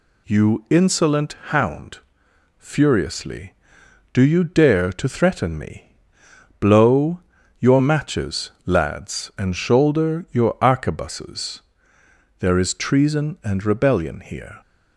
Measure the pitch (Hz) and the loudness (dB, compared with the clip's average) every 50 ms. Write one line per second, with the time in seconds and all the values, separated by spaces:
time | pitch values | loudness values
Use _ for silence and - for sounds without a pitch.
0 | _ _ _ _ _ - 107 104 107 107 110 - _ _ 151 165 190 185 - - | _ _ _ _ _ -2 2 2 4 2 2 0 _ _ 2 2 2 2 0 0
1 | 175 156 147 147 147 151 - - - - - 147 120 85 76 80 - - - - | 0 0 0 0 -2 -4 -10 -18 -10 -4 -2 -2 -2 -2 -6 -10 -14 -18 -20 -20
2 | _ _ _ _ _ _ _ _ _ _ _ _ _ - - - 147 147 131 98 | _ _ _ _ _ _ _ _ _ _ _ _ _ -8 -2 0 2 2 2 0
3 | 73 67 - - - 71 60 58 - 95 _ _ _ _ _ _ - _ _ _ | 0 -4 -8 -12 -12 -12 -14 -14 -14 -18 _ _ _ _ _ _ -20 _ _ _
4 | _ _ _ 123 127 147 160 180 185 165 _ 165 160 139 104 87 90 92 95 - | _ _ _ 2 4 4 4 2 0 0 _ 4 4 4 4 2 0 -2 -4 -4
5 | - 135 - - 175 185 180 - - 85 80 76 - - - - _ _ _ _ | -6 -8 -2 0 0 0 0 -2 -6 -6 -6 -8 -12 -14 -16 -20 _ _ _ _
6 | _ _ _ _ _ _ - _ _ _ _ _ - 101 104 107 110 120 127 139 | _ _ _ _ _ _ -20 _ _ _ _ _ 2 4 6 6 6 6 4 2
7 | 147 160 175 - _ _ _ _ _ _ _ _ - 120 131 135 127 139 156 147 | 0 -2 -4 -8 _ _ _ _ _ _ _ _ 2 4 4 4 4 2 0 -2
8 | - - - - 69 69 - - - - _ _ _ - 90 87 76 73 - - | -4 -6 -8 -8 -6 -6 -8 -10 -12 -12 _ _ _ 0 0 0 0 0 -6 -12
9 | 98 - - - - - _ - 101 92 90 - - - 120 127 147 151 147 160 | -14 -12 -12 -12 -12 -12 _ -6 -6 -4 -4 -6 0 2 2 4 4 2 0 -2
10 | 160 160 160 165 185 _ - 120 117 107 - _ - 123 127 - - 98 80 - | -2 -2 -4 -6 -10 _ -2 0 0 0 0 _ 0 0 0 0 -2 -6 -6 -6
11 | - - - - - - - - - - - - _ _ _ _ _ _ _ _ | -10 -12 -14 -16 -16 -16 -14 -12 -12 -12 -14 -16 _ _ _ _ _ _ _ _
12 | _ _ _ _ _ _ _ _ - 92 90 92 92 - - - - - 139 139 | _ _ _ _ _ _ _ _ 0 2 2 2 0 -2 -4 -8 -4 0 2 2
13 | 147 151 151 151 147 151 - _ - 110 98 95 104 107 104 110 139 139 127 92 | 2 2 0 -2 -4 -6 -8 _ -6 -4 -4 -2 0 -2 -2 0 2 0 0 0
14 | 80 71 - - - - - 65 55 - - - _ _ _ _ _ _ _ | -2 -6 -10 -14 -16 -14 -14 -14 -14 -16 -20 -20 _ _ _ _ _ _ _